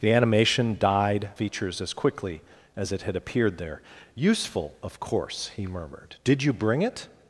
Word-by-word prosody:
The 110 - +4
animation 115 -1 +5
died 100 +1 +2
features 100 -3 -4
as - - -4
quickly - - -2 0.3
as - - -5
it 95 -1 -4
had 100 0 -4
appeared 105 0 0
there. 80 -3 -9 0.3
"Useful, 190 - 0
of - - -11
course" - - -4
he 100 - -7
murmured. 90 -5 -12
"Did 135 +2 +4
you 145 -1 +4
bring 110 - +1
it?" 245 +4 -3
105 Hz, 165 wpm, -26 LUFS, 95-120 Hz, 0.3 s, animation